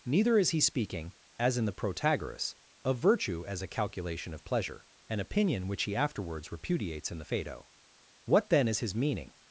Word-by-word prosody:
Neither 210 - +5
is 190 - +5
he 160 - +1
speaking, 95 - +1 0.2
as 125 +1 +2
in 115 - +1
the 105 - -1
Protagoras, - - -1 0.3
of 130 0 +1
virtue 120 - +3
as 100 -2 -5
a 95 - -5
calculation 90 -5 -4
of 80 - -13
pleasure, - - -3 0.2
an 110 -2 -2
opinion 140 - +1
which 100 0 -1
he 100 - -2
afterwards 100 - -2
repudiates 85 - -3
in 85 - -7
the 75 - -10
Phaedo. - - -5 0.6
What - - +5
then 135 -5 +6
is 110 -1 +1
his 110 -6 -2
meaning? 135 +5 -1
105 Hz, 185 wpm, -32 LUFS, 90-140 Hz, 0.6 s, then